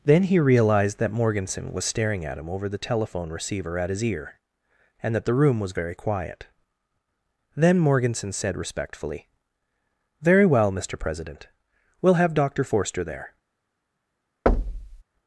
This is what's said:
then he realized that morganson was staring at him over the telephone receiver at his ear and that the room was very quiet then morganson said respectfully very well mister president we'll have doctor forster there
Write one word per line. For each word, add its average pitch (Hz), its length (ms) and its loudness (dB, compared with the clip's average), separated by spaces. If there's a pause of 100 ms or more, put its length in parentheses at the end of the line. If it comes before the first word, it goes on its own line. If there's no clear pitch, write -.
then 156 200 6
he 185 160 2
realized 107 580 4
that 101 160 -2
morganson 101 600 -4
was 90 120 -6
staring 107 420 -4
at 71 120 -8
him 78 120 -12
over 98 200 -6
the 98 80 -6
telephone 101 540 -6
receiver 85 460 -6
at 90 120 -2
his 98 140 -4
ear 92 340 -6 (680)
and 113 100 -2
that 113 120 -2
the 117 80 0
room 131 260 4
was 95 140 -6
very 87 220 -6
quiet - 520 -8 (1080)
then 175 240 4
morganson 123 520 2
said 95 240 -4
respectfully 76 720 -8 (920)
very 185 240 6
well 113 260 4
mister 92 240 -6
president 78 540 -8 (520)
we'll 175 200 4
have 175 120 2
doctor 143 300 0
forster 92 400 -2
there 71 300 -10 (1900)